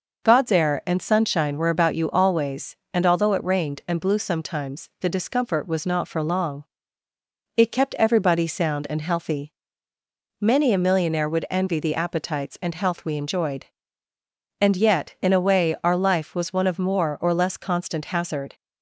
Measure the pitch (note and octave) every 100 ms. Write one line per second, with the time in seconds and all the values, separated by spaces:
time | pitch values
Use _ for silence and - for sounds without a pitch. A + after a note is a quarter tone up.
0 | _ _ - B3 B3 F#3 D#3 C#3+ - F3+
1 | - G#3+ A3 F3 D3 C#3+ E3 D#3+ E3 D#3+
2 | D#3+ F3+ F#3+ E3+ C#3+ C3+ - - _ F3+
3 | F3 F3 G#3+ G3+ F3+ F#3+ D3+ C#3+ - E3+
4 | F#3+ G#3 - E3 - D#3 C#3 C3+ - _
5 | F3+ F3+ - B3 B3 D#3 F3+ D#3+ F3+ F3+
6 | E3 E3 D#3 F3+ E3 C#3+ - _ _ _
7 | _ _ _ _ _ - A3+ - C4+ -
8 | A3 A3+ F3+ E3+ E3 - D#3+ D3 D3 D#3
9 | D#3 E3+ - D3 D3 _ _ _ _ _
10 | _ _ _ _ G#3 C#4 D4 F#3+ F3+ F#3
11 | E3+ D#3+ D3+ E3 - F#3 F#3+ D#3+ D#3+ C#3
12 | F3 D#3 - D3 C#3 - F3 E3 F#3+ F3
13 | E3 D3+ C#3+ F#3 D#3 C#3 - _ _ _
14 | _ _ _ _ _ _ G3+ F#3 A3 E3+
15 | - - F#3+ F#3 F#3 F#3+ E3 - F3 F3+
16 | G3 F3 D3+ F3 F3 F#3 F#3+ E3+ F#3 G3
17 | D#3+ D3 F3 E3+ F#3 - - F3 - D#3
18 | - F3 F3 D3 C#3 - _ _